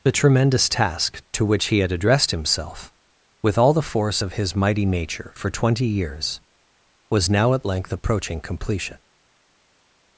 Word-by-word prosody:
The 135 - +4
tremendous 135 -1 +5
task - - -1
to - - +1
which 105 -1 +2
he 110 -2 +2
had 95 -1 0
addressed 110 +10 +3
himself 80 -2 -2 0.5
with 110 0 +1
all 130 +6 +6
the 160 - +1
force 105 -8 -1
of 95 -3 -5
his 95 -5 -3
mighty 100 +1 +1
nature 90 -4 -4
for - - -5
twenty 120 +2 0
years, 85 -9 -3 0.7
was 100 -5 +2
now 105 +5 +3
at 130 - -3
length 95 -1 -5
approaching 95 -4 -3
completion. - - -6
105 Hz, 155 wpm, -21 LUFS, 95-120 Hz, 0.7 s, all